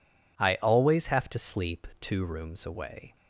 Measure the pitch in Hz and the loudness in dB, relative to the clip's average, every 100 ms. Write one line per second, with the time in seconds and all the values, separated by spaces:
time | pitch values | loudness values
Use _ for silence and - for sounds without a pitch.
0 | _ _ _ - 98 92 110 117 139 160 | _ _ _ 0 2 2 4 6 6 2
1 | - 135 - 120 - 107 87 85 - - | 2 0 0 -2 0 0 -4 -6 -12 -10
2 | - 98 87 80 80 82 - 85 67 - | -4 -2 -2 -6 -8 -8 -8 -6 -10 -12
3 | - _ | -18 _